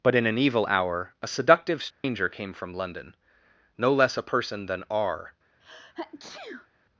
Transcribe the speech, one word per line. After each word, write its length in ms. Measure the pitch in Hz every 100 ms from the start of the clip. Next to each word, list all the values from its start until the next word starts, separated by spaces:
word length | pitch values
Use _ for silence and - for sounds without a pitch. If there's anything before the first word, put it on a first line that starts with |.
But 120 | 127
in 100 | 120
an 140 | 113 110
evil 260 | 139 117
hour 480 | 104 98 92 87 92 _
a 60 | -
seductive 560 | - 131 165 - 156
stranger 480 | - _ 135 107 92
came 240 | - 101
from 200 | 90 90
London; 420 | 90 92 82 - _ _ _ _ _ _ -
no 160 | 123
less 220 | 139 127 -
a 80 |
person 420 | - 127 - 104 95
than 200 | 92 -
R. 440 | 107 101 82 85 _ _ _ - - - - - 294 - 784 539 262 _ _ _